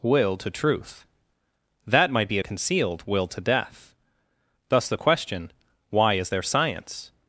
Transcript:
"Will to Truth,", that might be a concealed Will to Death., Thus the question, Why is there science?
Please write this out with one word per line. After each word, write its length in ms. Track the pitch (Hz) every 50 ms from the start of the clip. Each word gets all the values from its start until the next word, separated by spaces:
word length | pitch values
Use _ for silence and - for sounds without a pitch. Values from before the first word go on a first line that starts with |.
| -
"Will 320 | 117 135 143 113 98 95
to 140 | 90 - 101
Truth,", 560 | - - - 151 127 - - - - - - _ _ _ _ _ _ _ _ _ _ _ _ _ _ _ _
that 240 | 107 113 143 180 151
might 220 | 131 113 107 98
be 100 | 107
a 60 | 98
concealed 600 | 95 - 104 - - - 190 185 131 90 87 82 -
Will 200 | 95 101 98 92 87
to 120 | - -
Death., 540 | 90 113 127 123 - - - - - - _ _ _ _ _ _ _ _ _ _ _ _ _ _ _ _
Thus 220 | 135 123 - -
the 80 | 110 -
question, 540 | - 151 165 - - - - 90 82 - _ _ _ _ _ _ _ _
Why 280 | - 107 110 110 101
is 120 | 95 92
there 160 | - 98 95
science? 720 | 92 - - 139 160 151 - - - - - - - - _ _ _